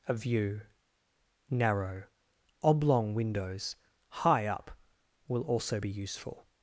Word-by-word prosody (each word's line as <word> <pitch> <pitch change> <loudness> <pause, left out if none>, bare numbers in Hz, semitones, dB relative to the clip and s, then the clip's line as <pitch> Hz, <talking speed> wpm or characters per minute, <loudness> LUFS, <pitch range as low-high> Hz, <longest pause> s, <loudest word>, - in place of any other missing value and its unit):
A 130 - +1
view 105 -3 -1 0.9
narrow, 100 -6 0 0.6
oblong 145 -8 +5
windows, 100 -4 -3 0.3
high - - +3
up, - - -5 0.6
will 120 -1 -1
also 115 -2 0
be 105 0 -4
useful. 100 0 -8
110 Hz, 100 wpm, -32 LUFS, 100-120 Hz, 0.9 s, oblong